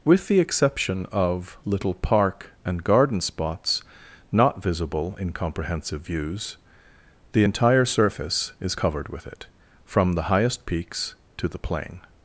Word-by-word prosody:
With 175 +5 +6
the 200 -2 +5
exception 140 - +1
of 90 -3 -1
little 100 -2 -1
park 100 -1 +1
and 90 -2 -3
garden 125 - +4
spots 80 0 -1 0.5
not 95 - +4
visible 85 -1 -3
in 95 -3 -4
comprehensive 80 -3 -5
views, 85 +4 -6 0.8
the 110 - +6
entire 120 +5 +5
surface 110 -4 +1
is - - -2
covered - - -2
with - - -12
it, - - -14 0.4
from 90 -3 +2
the 85 -2 -1
highest 110 +7 +1
peaks 85 0 -4 0.2
to - - -2
the - - -11
plain. - - -7
95 Hz, 135 wpm, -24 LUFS, 85-110 Hz, 0.8 s, With